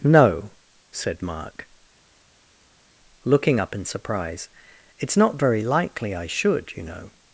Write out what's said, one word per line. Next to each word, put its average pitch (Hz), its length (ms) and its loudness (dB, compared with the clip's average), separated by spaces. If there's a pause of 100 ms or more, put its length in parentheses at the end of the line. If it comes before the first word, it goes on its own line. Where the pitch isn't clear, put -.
"No," 123 460 6 (420)
said - 300 -6
Mark, 82 480 -10 (1600)
looking 139 340 2
up 95 160 -4
in 98 100 -8
surprise. 87 640 -8 (520)
"It's - 160 -4
not 208 240 2
very 117 240 2
likely 120 500 -2
I 85 140 -8
should, 170 480 -4
you 87 80 -10
know." 90 260 -14 (240)